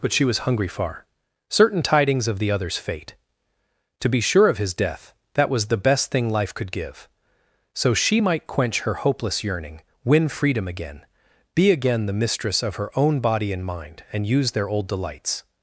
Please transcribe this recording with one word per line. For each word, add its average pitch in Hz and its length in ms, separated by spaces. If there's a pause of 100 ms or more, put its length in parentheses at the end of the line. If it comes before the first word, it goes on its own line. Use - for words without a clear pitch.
But 123 100
she - 140
was 123 240
hungry 110 180
far 85 380 (420)
certain 214 360
tidings 135 460
of 101 100
the 104 100
other's 95 280
fate. - 360 (880)
To - 80
be 117 140
sure 202 260
of 135 100
his 95 160
death, - 400 (200)
that 147 160
was 120 160
the 107 180
best 131 260
thing 120 200
life 107 240
could 95 180
give. 78 380 (640)
So 127 200
she - 280
might 185 260
quench 120 360
her - 240
hopeless 127 380
yearning, 82 380 (240)
win 151 240
freedom 120 380
again, 80 400 (480)
be 190 160
again 123 340
the 101 80
mistress 107 480
of 107 140
her 104 200
own 147 240
body 110 320
and 92 140
mind 82 380 (100)
and 107 140
use 127 240
their 101 180
old 104 180
delights. 90 560 (200)